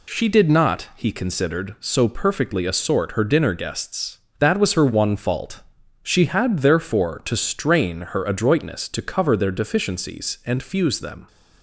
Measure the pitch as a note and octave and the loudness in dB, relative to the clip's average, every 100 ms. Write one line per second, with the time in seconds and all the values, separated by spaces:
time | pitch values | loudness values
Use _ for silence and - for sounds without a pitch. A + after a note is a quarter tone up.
0 | - - A3+ G#3+ E3 D#3 C#3+ E2+ - - | -10 -2 4 4 6 4 4 0 -8 -4
1 | A2+ - F#2 - F2+ E2+ G2 G#2+ - - | -4 -2 -6 -2 -4 -4 -6 -10 -4 2
2 | A#2 - G3 G3 A#2 G2 F2+ - - C3+ | 2 2 -2 0 -2 -2 -2 -2 0 0
3 | E2 - G#2+ D3+ C3+ E2+ D#2+ - - - | 0 -2 2 2 2 -2 -6 -8 -10 -10
4 | - - _ _ C#3+ G3 G3+ E3 C#3 G#2+ | -10 -12 _ _ 2 4 2 4 4 4
5 | G#2+ G2+ - D#2+ - - - _ - _ | 2 0 -2 -4 -6 -14 -20 _ -20 _
6 | - - D#3+ F#3 B3+ F3+ C3+ D#3+ - G#2+ | -2 2 2 2 0 2 4 4 2 0
7 | E2+ D#2 - A#2 - - C#3+ E3+ F#2 E2 | 0 -4 -6 -4 -4 -4 0 2 0 -4
8 | F2 G2 F#2+ G2 A#2 D#3+ D#2+ D2 - - | -6 -4 -2 0 2 2 0 -10 -8 -8
9 | - - D#3+ G#2+ G2 F#2 G#2+ A3 - F2+ | -4 -2 0 2 0 -2 -2 -2 -2 -6
10 | - E2 - - - B2 - F#3+ E3 A2 | -8 -10 -10 -8 -4 -6 -4 -2 0 -2
11 | D2+ - - _ _ _ | -8 -12 -20 _ _ _